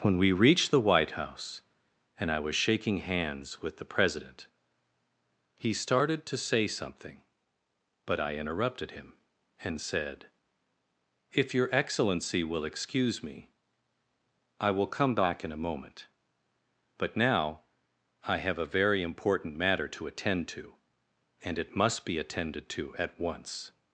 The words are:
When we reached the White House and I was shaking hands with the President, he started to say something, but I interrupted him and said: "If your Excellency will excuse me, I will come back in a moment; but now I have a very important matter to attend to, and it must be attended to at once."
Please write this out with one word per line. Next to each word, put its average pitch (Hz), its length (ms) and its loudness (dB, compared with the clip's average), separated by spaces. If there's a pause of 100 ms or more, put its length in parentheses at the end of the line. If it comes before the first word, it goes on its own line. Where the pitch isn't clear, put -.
When 95 160 6
we 95 140 6
reached 113 400 6
the 135 100 6
White 87 300 6
House - 500 -8 (580)
and 82 120 -2
I 78 80 0
was 78 160 -2
shaking 107 420 2
hands 78 640 -4
with 80 160 -6
the - 80 -10
President, 73 600 0 (1120)
he 113 140 -2
started 147 520 0
to - 120 -6
say 113 280 2
something, 71 560 -10 (880)
but 87 120 0
I 73 160 -2
interrupted 80 560 -4
him 67 220 -16 (500)
and 82 160 -4
said: 73 500 -6 (1040)
"If 135 200 0
your 127 220 4
Excellency 95 720 0
will 80 180 -2
excuse 120 580 -2
me, 73 280 -14 (1080)
I 104 140 2
will 98 160 2
come 131 280 0
back 90 280 0
in 80 80 -8
a 78 140 -6
moment; - 420 -8 (880)
but 90 200 -2
now 87 460 2 (600)
I 95 140 -2
have 82 200 -2
a 82 180 -4
very 98 260 4
important 82 560 -2
matter 85 320 0
to - 180 -8
attend 90 480 -2
to, - 200 -16 (680)
and 85 140 -4
it - 180 -6
must 104 300 2
be 87 120 -2
attended 78 520 -6
to 73 260 -8
at - 240 -6
once." - 520 -6 (220)